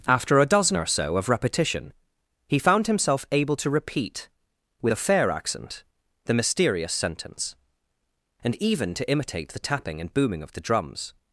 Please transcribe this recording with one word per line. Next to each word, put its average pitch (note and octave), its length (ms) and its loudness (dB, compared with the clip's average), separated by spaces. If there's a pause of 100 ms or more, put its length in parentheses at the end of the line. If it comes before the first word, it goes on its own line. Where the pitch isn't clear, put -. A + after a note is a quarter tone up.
After B2+ 320 4
a C#3+ 60 8
dozen G3 320 2
or - 80 -2
so D#2+ 320 0
of F#2+ 120 0
repetition, B2 640 0 (540)
he C#3+ 120 0
found G#3 280 4
himself E3 440 0
able C#3+ 260 0
to - 120 -4
repeat, - 600 -4 (520)
with A2+ 120 2
a A2 40 2
fair E3 340 2
accent, - 540 -8 (420)
the A#2 80 0
mysterious A2+ 600 0
sentence, - 640 -6 (880)
and A#2+ 120 0
even D#3+ 380 -2
to - 160 -6
imitate C3+ 440 -2
the - 60 -8
tapping E2 400 -6
and E2+ 140 -8
booming A2+ 280 2
of D2+ 120 -14
the - 80 -10
drums. E2+ 520 -4 (200)